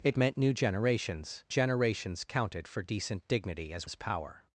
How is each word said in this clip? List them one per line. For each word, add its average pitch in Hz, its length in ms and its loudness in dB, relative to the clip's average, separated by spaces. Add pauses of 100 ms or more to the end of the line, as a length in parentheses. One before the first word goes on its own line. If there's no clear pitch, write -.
"It 139 140 4
meant 127 200 4
new 135 140 6
generations, 107 1000 0
generations 123 720 2
counted 101 420 -2
for - 160 -6
decent 101 460 -4
dignity 85 440 -2
as 85 160 -8
as - 120 -12
power. 82 480 -6 (120)